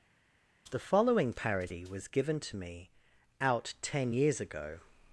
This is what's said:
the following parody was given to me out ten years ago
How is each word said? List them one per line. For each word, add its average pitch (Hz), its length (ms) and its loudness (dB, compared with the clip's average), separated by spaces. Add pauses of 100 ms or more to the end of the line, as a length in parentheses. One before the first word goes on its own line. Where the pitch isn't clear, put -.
(720)
the 127 100 -4
following 202 520 4
parody 92 520 -2
was 95 240 -10
given 143 320 0
to - 160 -10
me 87 340 -10 (500)
out 127 440 0
ten 127 320 0
years 135 260 4
ago 78 380 -8 (340)